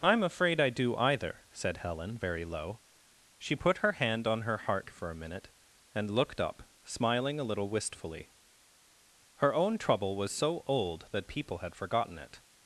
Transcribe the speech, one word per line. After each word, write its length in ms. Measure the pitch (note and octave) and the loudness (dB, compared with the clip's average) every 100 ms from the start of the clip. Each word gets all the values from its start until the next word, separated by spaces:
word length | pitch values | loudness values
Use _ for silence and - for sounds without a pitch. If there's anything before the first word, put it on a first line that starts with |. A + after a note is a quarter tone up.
"I'm 200 | F3 A3+ | 6 6
afraid 360 | F3+ - F3+ D#3+ | 4 2 2 4
I 120 | C#3 | 4
do, 240 | A#2+ B2 | 4 2
either," 460 | A2+ B2+ C#3 F2 - - | 4 4 4 -2 -6 -16
said 260 | - F#2+ E2+ | -4 -4 -2
Helen 400 | F2+ D#2+ F2+ A#2 | -4 -4 -6 -4
very 260 | F2+ E2+ | -2 -2
low. 360 | E2+ E2 D#2+ A2+ _ _ _ _ _ _ | -4 -6 -6 -10 _ _ _ _ _ _
She 180 | - | -6
put 240 | D3 F3 F#3 | 2 2 4
her 140 | G#3 | 0
hand 320 | G3 A#2 A2+ | 2 0 2
on 160 | A2+ A2+ | 0 0
her 160 | A2 G#2+ | 0 -2
heart 320 | - G2 - | 0 -2 -2
for 220 | - E2+ | -8 -8
a 40 | |
minute 340 | E2 D#2+ F#2 - _ _ _ _ | -6 -8 -10 -12 _ _ _ _
and 160 | G#2+ G#2 | -4 0
looked 320 | G#2+ D3 - | 0 0 0
up, 220 | E2+ - - _ | -4 -4 -20 _
smiling 560 | - - A#2 A#2+ C3+ D3 | -14 -2 0 2 -2 -4
a 40 | |
little 260 | B2 G#2 G2+ | -4 -2 0
wistfully. 600 | G#2+ - - E2 D#2+ - - - _ _ _ _ _ _ _ _ | -2 -2 -8 -10 -10 -14 -20 -20 _ _ _ _ _ _ _ _
Her 180 | - C#3+ | 2 4
own 240 | C3+ G3 A3+ | 4 2 2
trouble 380 | - G#2+ G2 | 2 2 2
was 160 | G2 G2 | 0 -2
so 320 | - D3+ E3+ | 0 -2 -2
old 400 | - C3+ F#2 E2 - | 0 0 0 -4 -4
that 160 | G#2 F2+ | -6 -4
people 320 | D3 C#3+ F#2 | -8 -6 -6
had 160 | F2+ | -6
forgotten 420 | - F#2+ A#2 - E2+ | -8 0 0 0 -8
it. 240 | C#2 - _ _ | -14 -18 _ _